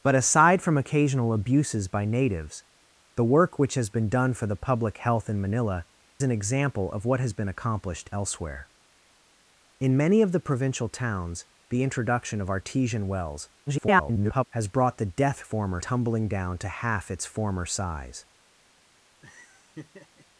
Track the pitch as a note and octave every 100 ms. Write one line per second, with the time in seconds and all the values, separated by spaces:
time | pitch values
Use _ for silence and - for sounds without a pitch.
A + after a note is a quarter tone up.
0 | C#3 C3+ - D#3+ E3 F#3 - D3 - D3+
1 | D3 C3 A#2 A2+ G2+ C#3 D3 A2 G2 G#2
2 | G#2 A#2+ C3+ F2 D#2 - _ _ _ _
3 | _ - A#2 C#3+ F3 - C3+ C3+ A2 A#2
4 | A2 B2 B2+ A#2+ G#2 G#2 - B2 A2+ -
5 | A#2+ A#2 - G#2 G2 A2+ A2+ F2+ - _
6 | _ _ C3+ A2+ G2+ C3+ C#3+ G#2 F#2 G#2
7 | A#2 B2+ B2+ - G2+ F2 A#2+ G#2+ G2 E2
8 | - G2+ G2+ - D#2+ C#2 - _ _ _
9 | _ _ _ _ _ _ _ _ C3 C3
10 | D#3 G#3+ G#3 F3 - B2+ C3+ B2+ A#2 -
11 | B2 G2 E2+ E2+ - _ _ B2 C3+ C3
12 | A2+ A#2+ - G#2+ F#2+ F#2+ - C3+ B2+ A2+
13 | F#2+ F#2+ E2 D2 - _ - C#3+ - F#3+
14 | - A2+ G#2 C3+ B2 A#2 G2+ C3 B2 -
15 | G#2 - C#3 C3 - A2 G2+ F2 - B2
16 | A#2 A2+ G#2+ G2 F#2 F2+ G2 - A#2+ G#2
17 | - F2+ - - G#2+ F#2 F2 - F#2 D#2
18 | B1+ - - _ _ _ _ _ _ _
19 | _ _ - - - _ _ - D3+ G3
20 | F#3 _ _